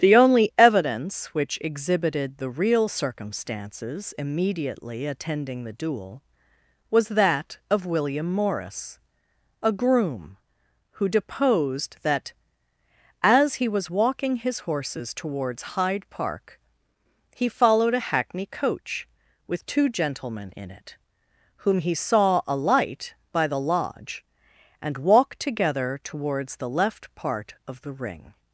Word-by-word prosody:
The 195 +3 +9
only 240 -3 +8
evidence 185 - +5
which 150 -3 -2
exhibited 150 -2 -2
the 130 - -4
real 220 - +2
circumstances 115 - -6
immediately 145 - -4
attending 145 -3 -5
the 110 -2 -11
duel, 130 -5 -7 0.7
was 225 -1 +4
that 190 -9 +2
of 200 -2 +1
William 150 -3 -2
Morris, 200 +3 -3 0.6
a 220 - +3
groom, 190 - 0 0.5
who 200 - -1
deposed 190 - 0
that, - - -1 0.9
"as 260 +7 +6
he 245 - +2
was 200 -5 -2
walking 255 +6 +1
his 245 0 -4
horses 140 -7 -4
towards 135 -6 -6
Hyde 190 +1 -1
Park, - - -8 0.7
he 245 -1 0
followed 230 0 +5
a 250 -1 -1
hackney 190 +2 -1
coach - - -4 0.4
with - - -5
two 290 -1 +2
gentlemen 130 - -4
in 100 -2 -12
it, 95 - -18 0.6
whom 195 -2 +1
he 175 0 -1
saw 195 +1 +4
alight 265 - +1 0.2
by 165 -1 +3
the 140 -2 -2
Lodge, 170 +5 -3 0.6
and 150 -2 -5
walk 220 - +5
together 145 - -1
towards 140 -2 -5
the 125 - -6
left 190 - -2
part 105 0 -6
of 130 -1 -12
the 145 - -9
ring. 120 - -10
165 Hz, 120 wpm, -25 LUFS, 135-215 Hz, 0.9 s, The